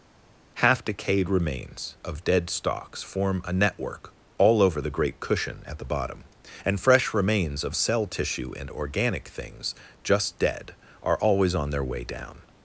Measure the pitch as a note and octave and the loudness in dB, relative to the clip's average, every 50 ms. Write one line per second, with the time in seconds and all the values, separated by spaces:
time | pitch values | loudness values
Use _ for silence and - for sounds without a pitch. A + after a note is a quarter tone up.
0 | _ _ _ _ _ - - _ - _ _ - - A#2+ B2+ - - - G2+ - | _ _ _ _ _ -20 -20 _ -20 _ _ 2 2 2 2 2 0 -6 -6 -4
1 | - - G2 G2 F#2 E2+ G2 F#2 E2+ D#2 C2+ A#1+ G1+ - - - - - - _ | -2 0 2 2 2 2 2 2 2 0 -2 -4 -8 -10 -12 -12 -12 -12 -12 _
2 | - E2 D#2 D#2+ - E2+ F2+ F#2 F2 F2 - - - - A1 G1+ - - - - | -10 -10 -10 -4 0 2 2 2 2 0 -6 -4 -2 -2 -4 -4 -8 -12 -12 -12
3 | - - - F#2+ G2 G2 F#2+ F#2 - F2+ F2+ F#2 G2+ G2 - - C2 B1 - - | -12 -6 -4 -2 0 0 0 -2 -2 -2 2 2 2 2 2 -2 -8 -8 -8 -10
4 | - - _ _ _ _ _ - G2 G#2+ A#2 G#2+ G2 F#2 D#2+ D2+ C2+ D2+ C#2+ D#2+ | -16 -20 _ _ _ _ _ 6 8 8 8 8 6 4 4 0 -4 -2 0 0
5 | D2+ C#2+ - - - - G#2+ G2 - - G#1 G1+ G1+ - - - - B1+ - C#2 | 0 0 -2 -6 -2 -2 -2 -2 -2 -6 -8 -12 -12 -14 -12 -10 -6 -4 -4 -4
6 | B1 - - - - - _ _ - - - - - G2 G2+ F#2+ - C3 B2+ C3 | -4 -6 -8 -14 -18 -20 _ _ -20 -20 -20 -4 -2 -2 -2 2 6 6 6 6
7 | - - - G#2+ F#2+ G2+ G#2+ G#2 F2 D2 C#2+ C#2+ D2 C#2+ C#2+ - - - A2+ A#2 | 6 2 0 0 2 2 2 2 0 -2 -4 -4 -4 -4 -2 -2 0 0 0 0
8 | G#2+ F#2 - - D2+ - - - B1+ A#1+ - - C#2 - - C#2+ D2+ D2 C#2 G2 | -2 -2 -2 -4 -4 -2 -4 -6 -6 -8 -8 -10 -10 -10 -6 -6 -6 -4 -2 0
9 | A#2 B2 F#2+ D2 - - - - A#1 G#1+ G1+ A1 - - - - - - - _ | 0 0 -2 -4 -8 -10 -12 -12 -12 -12 -14 -10 -10 -10 -10 -10 -20 -20 -20 _
10 | _ - G2 G2+ - - - _ - D2+ - - - - - _ - - - - | _ 2 2 2 2 -4 -2 _ 0 0 0 -2 -12 -16 -20 _ -20 -20 -20 -6
11 | - - E2+ - - A2 G2+ G2 G2 F2+ F2 E2 C#2+ D2 D2 C#2+ C#2 C2 B1+ B1 | -2 -2 0 2 2 2 4 4 2 2 2 0 -2 -2 -2 -2 -2 -4 -4 -6
12 | B1 A#1+ A#1 A1+ A#1 - - - - - - _ | -8 -8 -10 -10 -12 -14 -16 -20 -20 -20 -20 _